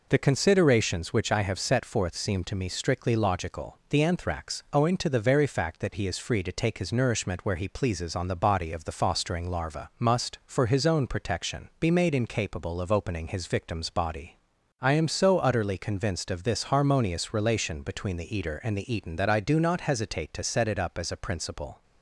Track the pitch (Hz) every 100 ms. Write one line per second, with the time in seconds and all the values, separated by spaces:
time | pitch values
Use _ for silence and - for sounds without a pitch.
0 | _ 135 - 131 - 190 156 117 - 87
1 | 82 117 - 107 98 95 - 123 - 117
2 | 87 - - 95 87 98 92 - - 131
3 | - 113 101 90 87 - - - _ 143
4 | 156 175 - - - - - 147 156 190
5 | 170 127 107 143 147 - 82 - 104 -
6 | 98 - - 113 87 - 117 - 92 117
7 | 131 113 - 87 107 85 95 - 135 85
8 | 85 87 90 90 107 95 82 82 - -
9 | 101 87 - 87 87 87 80 73 - _
10 | 120 120 - - _ - 117 135 151 160
11 | 123 104 - 85 - - - _ 160 175
12 | 175 139 113 - 98 90 85 85 90 104
13 | - 85 82 95 85 117 - 82 80 -
14 | 82 73 - _ _ _ _ _ 131 151
15 | 160 - 190 180 131 123 101 95 - 98
16 | 107 90 - 90 98 107 - 135 143 139
17 | 107 85 - 110 107 113 - 76 71 -
18 | 104 85 82 104 80 76 107 101 - 110
19 | - 82 101 107 98 156 165 175 - 120
20 | 107 - 78 - - 123 110 98 85 -
21 | 85 - - 101 - 80 71 - _ _